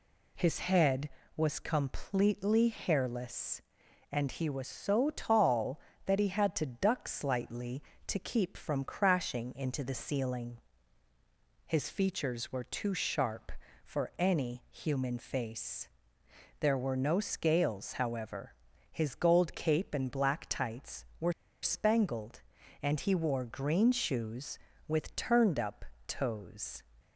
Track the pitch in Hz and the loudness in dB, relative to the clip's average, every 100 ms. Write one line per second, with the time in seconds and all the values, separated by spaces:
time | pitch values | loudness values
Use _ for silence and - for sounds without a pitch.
0 | _ _ _ - 170 - - 185 151 131 | _ _ _ 0 0 0 2 4 4 2
1 | 147 - _ - 156 - - 156 139 - | -4 -10 _ 0 0 0 0 0 2 -2
2 | - 196 202 196 202 220 233 - - 147 | 0 2 4 2 2 4 4 0 0 2
3 | 127 123 123 - - - _ _ _ _ | 2 -2 -6 -8 -8 -10 _ _ _ _
4 | _ 147 139 - 160 135 131 - - 208 | _ -2 -2 -2 -2 -2 -8 -8 0 2
5 | 285 - - 220 156 120 110 147 - _ | 2 -2 2 4 6 4 0 -4 -14 _
6 | - 196 202 196 202 - 143 120 202 247 | 0 2 2 2 0 0 -4 2 2 2
7 | - - 139 123 - 117 123 131 - - | -6 -6 0 0 -2 -6 -4 -6 -8 -16
8 | - 190 - 233 185 - - 139 135 - | -6 -6 0 0 0 -4 -2 -2 -2 0
9 | 196 180 - 123 120 131 131 127 131 131 | 2 2 0 -6 -6 -4 -4 -4 -4 -6
10 | - 139 131 123 120 120 _ _ _ _ | -4 -2 -2 -4 -6 -12 _ _ _ _
11 | _ _ _ _ _ _ - 156 - - | _ _ _ _ _ _ -2 -2 -2 0
12 | 190 - 135 120 - 131 123 - 202 185 | 0 0 -4 -4 -6 -6 -6 -4 -2 -2
13 | - - 120 110 - - - - - 151 | -2 0 0 -2 -6 -8 -8 -20 -6 -4
14 | 127 - 185 165 123 123 _ - 156 139 | -4 0 2 2 0 -6 _ -6 -2 0
15 | 127 123 - 135 113 113 - - - _ | 0 -2 -2 -4 -4 -8 -10 -10 -14 _
16 | _ _ _ - - _ 151 135 131 131 | _ _ _ -20 -20 _ 0 2 0 0
17 | 139 180 - - 160 165 147 101 - - | 2 2 0 -2 2 4 2 -2 -10 -2
18 | 123 117 110 101 - _ - - _ - | -2 -2 -6 -8 -10 _ -20 -20 _ -2
19 | 151 - 170 170 175 - - 151 - 139 | -2 2 6 6 4 0 2 2 0 -2
20 | 131 135 135 151 - - 123 120 - - | -2 0 0 0 -6 -4 -4 -4 -12 -16
21 | - - 170 - _ _ - - 214 233 | -16 -4 -2 -2 _ _ -8 0 2 2
22 | 208 117 107 - - _ - - 143 147 | 2 -2 -8 -16 -20 _ -20 -6 -2 0
23 | 196 185 160 135 123 - 143 170 233 247 | 2 2 2 0 -4 -4 0 4 4 2
24 | - 123 110 117 143 - - - - 156 | 0 -2 -2 -6 -10 -14 -16 -20 -4 -4
25 | - - - 240 220 127 107 - - - | -2 -10 2 4 4 2 -2 -6 -12 -12
26 | - - 131 110 92 95 - - - - | -12 -2 -2 -2 -8 -12 -12 -12 -18 -20
27 | _ | _